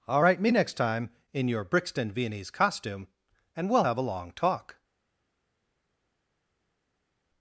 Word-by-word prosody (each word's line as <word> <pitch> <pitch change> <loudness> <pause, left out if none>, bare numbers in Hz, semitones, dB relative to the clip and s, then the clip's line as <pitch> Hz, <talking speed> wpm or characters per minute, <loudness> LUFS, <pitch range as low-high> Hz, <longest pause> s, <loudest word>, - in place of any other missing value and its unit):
'All 140 +5 +3
right, 180 +2 +6
me 225 +3 +4
next 205 -7 +3
time 115 0 -1 0.2
in 130 -3 -1
your 115 -4 -2
Brixton 145 - -1
Viennese 105 -5 -5
costume, 110 - -1 0.5
and 165 +3 -3
we'll 245 -1 +5
have 120 - +1
a 130 -1 -1
long 90 -5 -7
talk. - - -2
125 Hz, 130 wpm, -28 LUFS, 110-180 Hz, 0.5 s, right